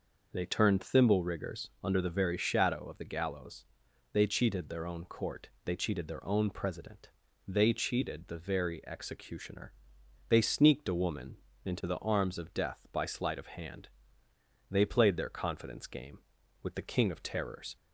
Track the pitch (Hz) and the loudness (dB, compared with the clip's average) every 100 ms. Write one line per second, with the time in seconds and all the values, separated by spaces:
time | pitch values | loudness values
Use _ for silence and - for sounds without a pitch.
0 | _ _ _ 95 90 - 107 98 - 135 | _ _ _ -6 -4 4 4 4 4 4
1 | 120 98 87 82 - 90 - _ 98 95 | 6 6 2 -4 -6 -10 -12 _ 0 0
2 | 90 87 92 87 - 110 92 78 76 - | 2 0 0 0 0 2 2 0 -8 -12
3 | 80 78 82 71 65 - _ _ _ _ | -8 -4 -4 -6 -14 -18 _ _ _ _
4 | _ 104 104 - 120 95 80 82 85 85 | _ 2 2 4 2 0 -4 -6 -6 -6
5 | 85 - 90 65 - _ - - - 90 | -8 -6 -6 -6 -16 _ -6 -4 -2 -4
6 | 80 80 - 104 107 - 98 85 - - | -4 -8 0 0 0 -2 -4 -4 -14 -18
7 | - _ _ _ - 98 110 113 - 123 | -20 _ _ _ -4 4 4 4 0 -2
8 | - 78 - 85 90 95 87 82 - 85 | -2 -8 -10 -8 -2 0 0 -4 -10 -12
9 | - - - - - - 113 - - - | -10 -12 -10 -10 -10 -14 -14 -18 -20 -20
10 | - - - 117 - - 151 127 - 87 | -20 -20 4 4 4 6 8 8 0 0
11 | 90 71 65 - _ _ 95 90 87 90 | 0 -2 -10 -14 _ _ -6 -4 -4 -2
12 | 110 104 95 87 80 - 82 - - 78 | 0 2 2 -2 -6 -2 -4 -6 -6 -4
13 | 78 - 85 78 - - 80 - - - | -4 -4 -4 -4 -10 -10 -10 -12 -18 -20
14 | _ _ _ _ _ _ _ 98 104 123 | _ _ _ _ _ _ _ 2 4 6
15 | 110 82 73 - 90 78 67 58 - 65 | 4 4 -6 -4 -4 -4 -8 -12 -10 -12
16 | 65 76 _ _ _ _ 92 - - - | -12 -16 _ _ _ _ -8 -8 -4 0
17 | 107 80 - - 65 - - - _ | 0 0 -6 -6 -6 -10 -14 -16 _